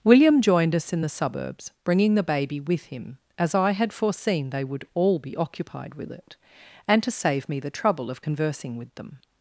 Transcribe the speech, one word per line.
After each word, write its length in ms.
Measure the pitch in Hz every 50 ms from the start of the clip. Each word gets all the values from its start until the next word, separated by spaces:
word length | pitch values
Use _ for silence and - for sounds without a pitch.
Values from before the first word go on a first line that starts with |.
| _
William 380 | 214 240 262 302 311 302 277
joined 320 | 220 208 185 170 165 165 160
us 200 | 170 - - 185
in 100 | 165
the 80 | 160 147
suburbs, 640 | - - 156 131 - 135 - 65 - - - - _ _ _
bringing 320 | 175 175 185 208 214 214
the 80 | 208 175
baby 380 | 165 151 143 139 135 147 143
with 240 | 143 156 175 151 -
him, 320 | - - 123 - - 127 _ _ _ _
as 160 | - 170 160 -
I 180 | 196 185 202
had 200 | 196 190 233 208
foreseen 600 | - - 220 214 190 - - 220 190 156 139 131
they 120 | 131 135 135
would 240 | 131 139 135 - _ _
all 260 | 175 180 196 190 151
be 160 | 131 139 -
occupied 600 | - 170 - - - 170 - - - - - 143
with 140 | 151 - -
it, 280 | - - _ _ - _ _ _ _ - - - - - _
and 160 | - 214 220 -
to 80 | 254
save 380 | - - - 165 139 139 - -
me 100 | 147 139
the 120 | 131 147
trouble 380 | - - - 214 185 147 - 113
of 140 | 127 -
conversing 560 | - 151 151 139 156 151 143 - - 127 120
with 180 | 117 120 123 _
them. 220 | - - - 147 127 _ _ _ _